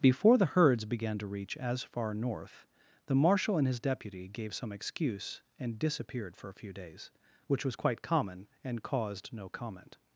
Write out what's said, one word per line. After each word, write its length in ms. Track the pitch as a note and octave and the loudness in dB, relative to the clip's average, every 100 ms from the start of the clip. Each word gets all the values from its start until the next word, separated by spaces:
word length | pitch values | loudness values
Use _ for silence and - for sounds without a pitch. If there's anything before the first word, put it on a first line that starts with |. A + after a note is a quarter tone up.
"Before 380 | C3+ B2+ G#3+ B3 | 6 8 6 6
the 180 | F#3 F3+ | 4 6
herds 260 | D#3+ A#2+ | 6 6
began 360 | G#2+ A2+ A2 G#2+ | -2 -2 -2 -2
to 80 | G2+ | -4
reach 280 | G2+ G2 - | -6 -6 -6
as 260 | B2+ B2+ | -4 -4
far 320 | - B2 A2 | -6 -4 -4
north, 500 | G#2+ A#2+ F2 F#2 - _ _ _ _ | -2 -2 -4 -8 -16 _ _ _ _
the 80 | - | 2
marshal 460 | C3+ D#3+ G3 - F#3 | 4 6 4 2 2
and 80 | C3+ | 2
his 120 | B2 | 2
deputy 480 | C3+ C3 G#2 F#2+ F#2 | -2 -2 -6 -10 -8
gave 260 | G2+ G#2+ | -6 -6
some 180 | - A2 | -6 -6
excuse 720 | G2+ - - D3+ G2 - - _ _ | -6 -8 -2 -2 -2 -10 -12 _ _
and 180 | B2 A2 | -6 -2
disappeared 580 | D3+ - A#2 B2 G2 | -2 -2 -6 -6 -8
for 140 | F2 G#2 | -10 -14
a 60 | |
few 180 | - G#2 | -12 -12
days, 380 | F#2+ F2 D#2+ - _ _ _ - | -10 -12 -14 -18 _ _ _ -2
which 160 | C3+ | 0
was 100 | C3+ | 0
quite 300 | - C#3 A#2 | 0 -2 -2
common 440 | - D#3+ G2+ F#2 G2+ _ | 0 0 0 -8 -16 _
and 200 | C3 A#2 | -6 -6
caused 500 | - C3+ G#2+ G2 - | -2 -2 -2 -6 -10
no 160 | A2 F#2+ | -10 -10
comment. 480 | - A#2 F#2+ - - _ | -8 -10 -10 -18 -20 _